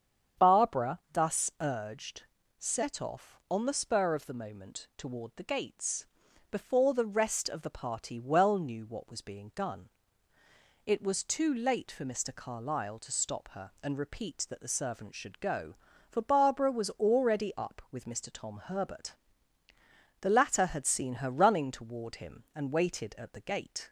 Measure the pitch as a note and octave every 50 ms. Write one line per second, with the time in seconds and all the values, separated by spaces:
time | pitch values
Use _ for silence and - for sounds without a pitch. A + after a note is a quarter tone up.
0 | _ _ _ _ _ _ _ _ F#3 F3+ F#3+ G#3 A#3 A#3 - C3+ A#2 B2+ D#3+ -
1 | _ _ - E3+ D#3+ D#3+ - - - - _ _ D#3+ C#3+ B2+ A2 G#2 G#2+ A2 C#3+
2 | - - - - - _ _ _ _ _ _ _ - - - - - D4 - -
3 | B2 A2+ A#2 - - - - _ _ _ F3 G3+ A#3 C4+ C#4 - - _ A#3+ G3+
4 | F#3+ F3 D#3 D3 - - C3 A#2+ A2 G#2+ G#2+ G2+ F#2+ G2 - - - _ _ -
5 | - C3+ B2 A#2+ A2+ A2+ _ - F3+ - C#4+ C4 D#3 G#2+ _ _ - - - -
6 | - _ _ _ _ _ _ - _ _ - G3+ - - C4 B3+ C4 C#4 C4+ B3
7 | A#3 G#3+ G3 A3 A3 A3 - - - - - D#3+ - D3 - - - B2 A2+ A2+
8 | - - B2 A#2 A#2+ C3 D3+ E3+ F#3+ G#3 G#3 G3 E3 C3 A2+ A2+ A2 G#2+ A#2 G#2
9 | - - A#2 - - - G2 G2+ G2+ G#2+ _ - G3 F3 G2+ F#2 F#2 F2+ _ _
10 | _ _ _ _ _ _ _ _ _ _ _ _ _ _ _ _ _ - G#3 -
11 | G3+ G3 F#3+ - - - - - D#4+ D#4 C#4 A3+ A#3 C4 B3+ G3 - - - -
12 | D3+ C3 A#2+ - - - B2+ - - C3+ A#2+ A2+ A#2 C#3+ D#3 C#3 G#2 G2+ A2 A2+
13 | - - - - - - C3+ - - - - G2 F#2+ F#2+ _ _ - C#3+ C#3+ C3+
14 | C#3+ _ - - A#3 F#3+ - - - _ B2 - - A#2+ - - D3 B2 A2+ -
15 | A2 G2+ - - - G2+ F2+ _ - G3 D#3 G2+ E2 D#2 - _ _ _ _ _
16 | _ _ - A#3 A3 - C#4 C#4 C4+ C#4 C4+ - C#4 C4+ B3+ A#3 G3+ G3 - -
17 | A3 G#3 A#3 C4 C4 A#3 G#3+ G#3 G#3+ G3 - - A2+ - - - - _ - B2
18 | - A#2+ A#2 - - - - - - A2 G#2 G#2 - - F#3 G3 F#3 - - -
19 | - - - _ _ _ _ _ _ _ _ _ _ _ _ _ _ _ _ -
20 | _ _ _ _ - G3 G#3 B3 C#4+ - - - F#3+ E3+ - D3 B2 - - -
21 | C#3 B2+ B2 A2 C#3 C3 B2+ C#3 F#3 A3+ G#3+ E3+ C#3+ C3 - - B2 A2+ A#2+ A#2+
22 | A#2 A2+ - - - D#2+ - - - _ _ D#3 C#3+ C3 C#3 D#3+ F3+ F3 - -
23 | - G#2 - - A#2 - - G#2+ - - G3+ F3 - - _ - - -